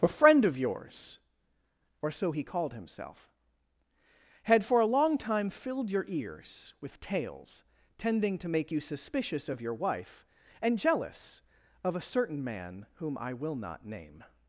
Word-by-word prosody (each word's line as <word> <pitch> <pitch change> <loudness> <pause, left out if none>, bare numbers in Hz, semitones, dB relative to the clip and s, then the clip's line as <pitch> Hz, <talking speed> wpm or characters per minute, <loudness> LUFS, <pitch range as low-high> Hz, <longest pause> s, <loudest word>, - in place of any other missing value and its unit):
"A - - +10
friend 295 - +9
of 160 -9 +2
yours, 70 - -4 0.8
or 150 - 0
so 155 +3 -1
he 150 -1 -3
called 165 -2 -3
himself, 115 - -11 1.1
had 225 -2 +6
for 240 +3 +5
a 225 - +6
long 290 +6 +5
time 215 -5 0
filled 255 +1 -4
your 195 -1 +1
ears - - -7
with - - -12
tales - - -5 0.3
tending 215 -4 +1
to 175 - -7
make 160 0 0
you 155 -2 0
suspicious 150 - -3
of 135 -4 -5
your 115 0 -3
wife 115 - -4 0.4
and 230 +1 +3
jealous 325 +8 0 0.4
of 180 -1 0
a 180 - -3
certain 220 - -1
man 100 -4 -8
whom 150 -4 -5
I 125 +1 -6
will 150 +5 -4
not 120 +1 -9
name. 80 -8 -13
165 Hz, 155 wpm, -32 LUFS, -, 1.1 s, A